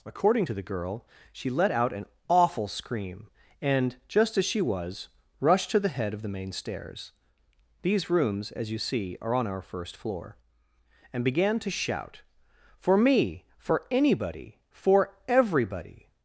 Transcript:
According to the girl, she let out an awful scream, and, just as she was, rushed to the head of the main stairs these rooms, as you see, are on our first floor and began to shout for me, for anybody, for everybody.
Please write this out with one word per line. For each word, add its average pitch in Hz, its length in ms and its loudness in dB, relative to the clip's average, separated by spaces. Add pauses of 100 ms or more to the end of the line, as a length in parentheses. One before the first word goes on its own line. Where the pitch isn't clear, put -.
According 208 420 2
to 120 100 -2
the 95 80 -4
girl, 92 420 -4 (280)
she - 180 -6
let 170 220 0
out 123 220 0
an 101 120 -6 (220)
awful 170 400 2
scream, 101 640 -8 (320)
and, 135 340 2 (120)
just 214 280 2
as 185 80 2
she - 160 -2
was, 95 480 -4 (320)
rushed 170 300 2
to 214 100 2
the 196 100 0
head 113 240 -4
of 104 80 -8
the 107 80 -6
main 95 220 -6
stairs - 600 -10 (680)
these 185 280 0
rooms, 110 400 2
as 110 220 -6
you 110 80 -4
see, 98 420 -4
are 117 140 -2
on 123 100 0
our 95 160 -4
first - 340 -10
floor 104 420 -8 (760)
and 123 100 -2
began 185 360 2
to 202 100 -6
shout - 520 -6 (580)
for 190 180 4
me, 202 480 2 (140)
for - 320 0
anybody, 110 680 0 (140)
for - 440 2 (120)
everybody. 127 840 0 (140)